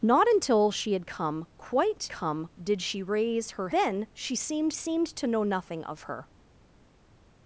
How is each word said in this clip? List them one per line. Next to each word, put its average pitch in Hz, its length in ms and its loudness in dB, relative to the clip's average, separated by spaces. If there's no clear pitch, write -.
Not 269 260 6
until 226 440 6
she 208 220 -2
had 185 120 0
come 160 420 -4
quite 381 520 -2
come 160 420 -4
did 190 200 -2
she 196 200 -6
raise 226 500 -2
her 185 180 -6
then 220 420 0
she - 220 -8
seemed 311 380 -2
seemed 330 360 -2
to - 200 -6
know 226 160 0
nothing 185 420 -4
of - 180 -10
her. 131 260 -10